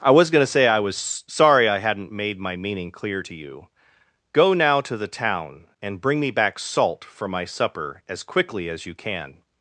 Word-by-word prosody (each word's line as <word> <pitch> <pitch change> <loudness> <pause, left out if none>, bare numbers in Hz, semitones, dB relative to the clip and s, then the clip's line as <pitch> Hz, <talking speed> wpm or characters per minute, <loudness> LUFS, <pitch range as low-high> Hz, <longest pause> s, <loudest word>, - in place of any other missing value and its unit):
I 135 - +4
was 165 +5 +8
going 155 -3 +6
to 135 - +3
say 130 -2 +5
I 110 -2 +4
was 100 -2 -4
sorry 145 -7 +6
I 100 - +1
hadn't 105 -1 -3
made 105 -1 -5
my 95 -1 -6
meaning 90 -2 -7
clear 100 -2 -6
to 90 - -13
you. 75 -4 -16 0.6
Go 190 - +5
now 145 -5 +4
to 125 - -8
the 105 -2 -6
town 100 -10 -5 0.2
and 100 -3 -9
bring 145 +2 0
me 140 - 0
back - - +1
salt - - -1
for - - -10
my - - -5
supper - - -5
as - - -9
quickly 85 - -2
as 80 -1 -9
you 85 - -11
can." 85 -7 -8
105 Hz, 210 wpm, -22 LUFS, 95-135 Hz, 0.6 s, was